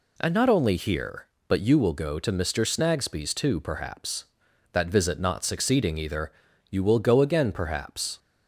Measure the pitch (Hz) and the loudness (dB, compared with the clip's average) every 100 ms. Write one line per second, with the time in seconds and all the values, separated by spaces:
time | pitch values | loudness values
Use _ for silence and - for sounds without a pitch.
0 | _ _ 165 185 254 202 120 90 - 78 | _ _ -2 2 4 4 4 2 0 -2
1 | 57 - - _ _ 92 104 151 98 76 | -4 -12 -20 _ _ 0 4 4 4 0
2 | 78 76 - 92 90 - 110 - 165 156 | -4 -2 -2 -2 -2 -2 -2 0 0 0
3 | - 80 73 - 147 87 78 73 67 - | -4 -6 -6 -2 -2 -2 -4 -8 -8 -10
4 | - - - _ _ _ _ 87 87 104 | -10 -10 -12 _ _ _ _ -2 2 2
5 | 85 78 90 - - 92 - 135 95 78 | 2 -2 -2 -2 -6 -4 0 0 0 -4
6 | 78 78 76 _ _ _ _ 95 95 117 | -4 -6 -6 _ _ _ _ -2 2 4
7 | 104 123 143 165 123 - 82 76 - - | 4 4 4 2 0 -2 -6 -6 -8 -10
8 | - - _ _ | -10 -10 _ _